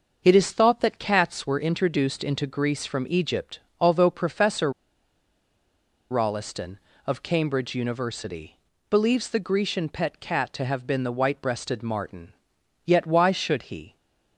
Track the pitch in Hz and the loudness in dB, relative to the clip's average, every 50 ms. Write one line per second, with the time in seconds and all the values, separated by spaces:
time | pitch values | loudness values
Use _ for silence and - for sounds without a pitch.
0 | _ _ _ _ _ 180 180 196 180 - - - 220 233 240 _ - 220 - _ | _ _ _ _ _ 6 6 6 4 2 2 4 4 4 4 _ -2 -2 -2 _
1 | - - 208 190 175 - - - - 143 139 143 - 165 170 - 190 175 147 147 | -2 2 2 2 2 2 -2 -10 -6 -4 -4 -2 0 -2 0 0 0 0 2 2
2 | 135 135 - - - 147 143 - 147 139 - 143 143 147 147 - - - - 135 | 0 0 -2 -4 -4 -4 -2 -2 -4 -6 -2 -2 0 0 0 -2 -6 -6 -4 -4
3 | 131 - 165 180 165 - 123 95 - _ - - _ _ _ _ 170 175 170 165 | -4 0 0 -2 0 0 -2 -4 -4 _ -16 -20 _ _ _ _ 2 4 6 6
4 | 180 180 - - 180 160 - - 208 214 - - 170 143 131 _ _ _ _ _ | 4 4 4 0 -6 -6 0 0 0 0 2 0 -2 -2 -2 _ _ _ _ _
5 | _ _ _ _ _ _ _ _ _ _ _ _ _ _ _ _ _ _ _ _ | _ _ _ _ _ _ _ _ _ _ _ _ _ _ _ _ _ _ _ _
6 | _ _ 123 123 113 107 104 104 104 - - - 90 87 98 - _ _ _ _ | _ _ 0 0 0 0 0 -4 -8 -8 -8 -8 -10 -10 -12 -18 _ _ _ _
7 | _ - 135 - - - 175 165 156 151 135 131 127 - - 127 120 120 120 127 | _ -4 -4 -4 -2 -2 0 0 0 0 0 -2 -4 -2 -4 -4 -2 -2 -4 -4
8 | 127 117 - - - 98 90 80 78 78 _ _ _ _ _ _ _ _ - 208 | -6 -6 -6 -8 -10 -10 -10 -10 -14 -16 _ _ _ _ _ _ _ _ 2 2
9 | 214 226 247 247 - - - 220 180 - 190 202 208 - - 190 165 151 - - | 4 4 2 0 0 -2 -4 -4 -2 0 0 0 0 0 -2 -4 -4 -4 -2 -4
10 | 175 147 - _ - - 175 147 127 - - - 135 123 139 131 123 131 139 131 | -4 -4 -4 _ -8 -4 -2 -2 -2 -4 -4 -6 -2 -2 -2 -4 -2 -2 -2 -2
11 | 127 123 120 123 131 135 143 _ - 131 120 - - - 127 110 117 113 110 104 | -2 -2 0 0 0 0 0 _ -2 -4 -4 -4 -4 -6 -6 -4 -4 -4 -4 -4
12 | 95 - - 90 85 90 - _ _ _ _ _ _ _ _ _ _ - 175 170 | -4 -6 -10 -16 -16 -16 -20 _ _ _ _ _ _ _ _ _ _ 2 2 2
13 | - 165 160 170 175 190 190 - - - 156 120 - - 104 80 76 - _ _ | 4 2 4 4 4 4 2 0 0 -2 -2 -2 -2 -10 -12 -12 -12 -16 _ _
14 | _ _ _ _ _ _ _ | _ _ _ _ _ _ _